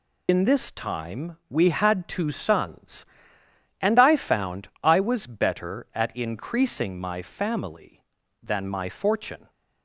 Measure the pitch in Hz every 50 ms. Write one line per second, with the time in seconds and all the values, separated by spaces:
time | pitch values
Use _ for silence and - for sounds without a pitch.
0 | _ _ _ _ _ - 180 180 190 226 285 269 - - - - - 110 90 82
1 | 78 82 95 123 156 175 160 _ _ _ 123 156 175 180 147 - 208 214 220 190
2 | 175 - - - 160 151 143 - - - 214 175 104 82 - - _ - - -
3 | - _ _ _ _ _ _ _ _ _ _ _ _ _ _ _ - 202 226 240
4 | 254 285 320 269 - - 117 104 98 92 90 95 101 - _ _ - 151 165 196
5 | 196 220 247 220 - 123 117 - 113 95 87 - 87 85 95 117 - _ _ 113
6 | 113 120 - 123 120 113 113 107 - - - 240 262 240 - - 120 98 92 90
7 | 92 90 90 90 90 - - - 202 214 233 196 110 85 80 82 82 - _ _
8 | _ _ _ _ _ _ _ _ - - 104 98 95 98 98 95 92 92 - -
9 | - 208 220 214 - - - - - _ _ _ _ _ _ _